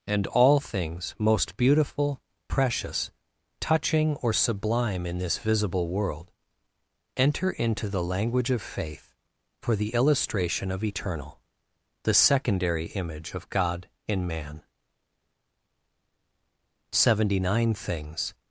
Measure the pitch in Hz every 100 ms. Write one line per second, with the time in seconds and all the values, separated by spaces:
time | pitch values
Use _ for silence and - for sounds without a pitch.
0 | - 104 101 120 131 143 - 101 80 87
1 | - - 107 110 - - 123 147 147 -
2 | 147 139 _ _ _ - 131 - - -
3 | - _ _ _ _ _ - 160 - 156
4 | 156 143 117 110 - 101 107 117 117 92
5 | 87 90 90 - 110 107 101 90 85 92
6 | 98 78 90 _ _ _ _ _ _ _
7 | _ - 139 - 185 - 117 110 104 98
8 | 87 92 113 123 123 123 - - 80 76
9 | _ _ _ _ _ _ - 107 107 117
10 | 139 147 - 101 87 - 95 95 107 -
11 | 101 80 69 - _ _ _ _ _ _
12 | - 104 - 139 - 95 87 82 85 98
13 | 85 78 80 90 - 98 90 90 - _
14 | - 101 90 80 73 76 _ _ _ _
15 | _ _ _ _ _ _ _ _ _ _
16 | _ _ _ _ _ _ _ _ _ -
17 | 123 104 107 98 90 110 117 107 - 82
18 | 76 76 - - _